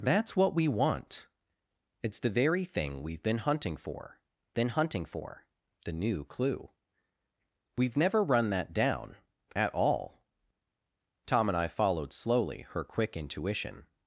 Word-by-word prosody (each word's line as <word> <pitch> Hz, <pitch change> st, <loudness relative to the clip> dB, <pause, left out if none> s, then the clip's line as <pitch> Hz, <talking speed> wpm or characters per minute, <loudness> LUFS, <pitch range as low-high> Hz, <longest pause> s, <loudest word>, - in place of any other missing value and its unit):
"That's 225 Hz, +4 st, +3 dB
what 190 Hz, -1 st, +5 dB
we 165 Hz, -1 st, +4 dB
want. 125 Hz, -9 st, 0 dB, 0.7 s
It's 110 Hz, -3 st, -1 dB
the 120 Hz, -, 0 dB
very 160 Hz, -, +3 dB
thing 70 Hz, -, -4 dB
we've 80 Hz, +1 st, -7 dB
been 110 Hz, +1 st, +1 dB
hunting 115 Hz, -, 0 dB
for -, -, -10 dB, 0.3 s
been 115 Hz, +1 st, +2 dB
hunting 120 Hz, -, 0 dB
for, -, -, -10 dB, 0.4 s
the 85 Hz, -, -4 dB
new 95 Hz, -1 st, -1 dB
clue. 130 Hz, -, -3 dB, 1.1 s
We've 125 Hz, +1 st, +2 dB
never 190 Hz, +8 st, +5 dB
run 120 Hz, -, +4 dB
that 95 Hz, -3 st, -2 dB
down, -, -, +1 dB, 0.4 s
at -, -, +2 dB
all." -, -, 0 dB, 1.0 s
Tom 110 Hz, -, +3 dB
and 95 Hz, -, +1 dB
I 85 Hz, 0 st, +2 dB
followed 80 Hz, -5 st, 0 dB
slowly 120 Hz, -, +1 dB
her -, -, -6 dB
quick 110 Hz, -3 st, -2 dB
intuition. 75 Hz, -3 st, -4 dB
115 Hz, 140 wpm, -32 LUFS, -, 1.1 s, what